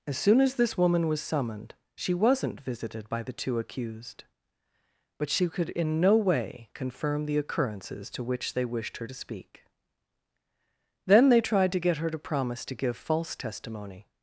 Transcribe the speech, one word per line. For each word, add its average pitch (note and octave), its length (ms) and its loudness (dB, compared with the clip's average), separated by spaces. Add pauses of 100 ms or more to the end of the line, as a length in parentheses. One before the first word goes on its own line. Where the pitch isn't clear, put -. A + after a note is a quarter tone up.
As C#3 100 -2
soon A#3 240 6
as C4 140 4
this A#3+ 220 0
woman F3 300 2
was D#3 140 -2
summoned A2+ 540 -4 (200)
she - 180 -2
wasn't F3 480 0
visited A2+ 480 -6
by A#2 140 -4
the A#2+ 100 -6
two A#2+ 260 -2
accused; A2+ 640 -8 (920)
but D3 120 -2
she - 200 2
could E3 200 -2
in D#3 300 0
no F#3+ 160 6
way D#3+ 580 0
confirm D3 520 -4
the D3 120 0
occurrences A2+ 720 -4
to. B2+ 120 -6
which B2 300 -4
they B2+ 120 0
wished A#2 320 -6
her A#2 100 -6
to B2+ 80 -10
speak; - 520 -12 (1400)
then A#3 220 8
they A#3+ 120 8
tried F#3+ 320 2
to F#3+ 60 0
get E3 200 0
her E3 100 -2
to D3+ 100 -4
promise C3 460 -4
to B2 100 -8
give A#2+ 220 -2
false D#3+ 380 -2
testimony. G#2 720 -10 (160)